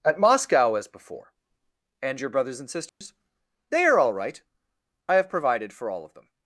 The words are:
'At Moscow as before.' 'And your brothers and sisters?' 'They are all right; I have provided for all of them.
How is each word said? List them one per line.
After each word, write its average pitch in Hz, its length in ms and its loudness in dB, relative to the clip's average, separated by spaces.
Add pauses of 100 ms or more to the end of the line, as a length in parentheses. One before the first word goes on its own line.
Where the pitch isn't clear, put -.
'At 151 140 2
Moscow 147 580 4
as 104 120 -6
before.' - 440 -20 (680)
'And 135 180 -6
your 135 120 -6
brothers 131 280 -2
and 135 100 -14
sisters?' - 440 -12 (560)
'They 349 160 2
are 277 140 4
all 120 160 2
right; 98 260 -8 (680)
I 180 60 0
have 190 160 2
provided 120 440 -2
for 113 180 -8
all 87 120 -8
of 78 120 -20
them. - 140 -20 (160)